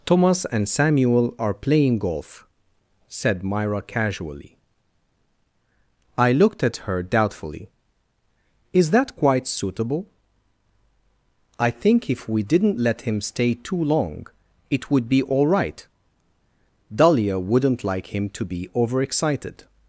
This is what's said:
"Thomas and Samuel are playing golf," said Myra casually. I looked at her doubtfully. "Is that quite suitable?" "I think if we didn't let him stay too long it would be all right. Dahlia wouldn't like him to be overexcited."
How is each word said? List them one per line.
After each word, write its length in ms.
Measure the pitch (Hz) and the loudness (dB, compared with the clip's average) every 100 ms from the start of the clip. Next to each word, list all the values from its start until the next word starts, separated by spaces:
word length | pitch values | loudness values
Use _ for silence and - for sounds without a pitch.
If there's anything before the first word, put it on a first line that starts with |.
"Thomas 400 | - 180 180 180 | 2 4 4 2
and 220 | - 110 101 | -2 -2 -2
Samuel 680 | - 151 147 123 120 120 - | 0 2 4 4 2 0 -2
are 160 | 107 | -6
playing 460 | - - 151 139 113 | -4 0 2 2 0
golf," 460 | 95 78 - - _ _ _ _ _ _ _ | -2 -6 -10 -20 _ _ _ _ _ _ _
said 360 | - 120 95 | -4 -2 -2
Myra 380 | 95 104 104 101 | -2 -2 -2 -4
casually. 760 | - 120 107 95 80 71 - _ _ _ _ _ _ _ _ _ _ _ _ _ _ _ _ - | -4 -4 -4 -4 -10 -12 -16 _ _ _ _ _ _ _ _ _ _ _ _ _ _ _ _ 0
I 140 | 123 | 2
looked 320 | 131 208 - | 4 4 4
at 140 | 123 - - | -2 -2 -4
her 160 | 92 | -4
doubtfully. 680 | 92 113 107 - 78 78 - _ _ _ _ _ _ _ _ _ _ | 0 0 0 -4 -14 -14 -16 _ _ _ _ _ _ _ _ _ _
"Is 180 | 180 160 | 0 2
that 240 | 214 269 | 2 0
quite 320 | - 143 131 127 | 0 2 2 -2
suitable?" 600 | - 95 90 113 151 214 _ _ _ _ _ _ _ _ _ _ _ _ _ _ - | -6 -6 -4 -4 -4 -8 _ _ _ _ _ _ _ _ _ _ _ _ _ _ -2
"I 140 | 120 | -2
think 380 | - 202 233 - | 2 2 2 0
if 180 | 123 - | -6 -2
we 160 | 110 | -2
didn't 360 | 104 165 110 101 | 2 2 2 2
let 240 | 120 113 | -2 -2
him 200 | - 104 | -4 -4
stay 320 | - - 120 | -4 -2 0
too 300 | 120 - 185 | -2 -4 -2
long 440 | 151 156 87 - - _ _ _ _ | 0 0 0 -6 -14 _ _ _ _
it 220 | 135 - | -4 0
would 180 | 139 117 | 0 2
be 120 | 131 | 0
all 260 | 131 135 147 | 2 0 2
right. 400 | 190 87 - - _ _ _ _ _ _ _ _ _ _ | 2 -2 -8 -20 _ _ _ _ _ _ _ _ _ _
Dahlia 460 | 107 160 139 101 95 | 2 4 4 0 -2
wouldn't 440 | 92 123 135 120 | 0 2 2 0
like 240 | 98 95 - | -4 -6 -6
him 220 | 101 101 | -6 -6
to 160 | - | -6
be 240 | 95 90 90 | -6 -6 -6
overexcited." 880 | 123 117 131 131 - 156 135 - - - _ | -2 -2 -2 -4 -2 -2 -4 -8 -14 -20 _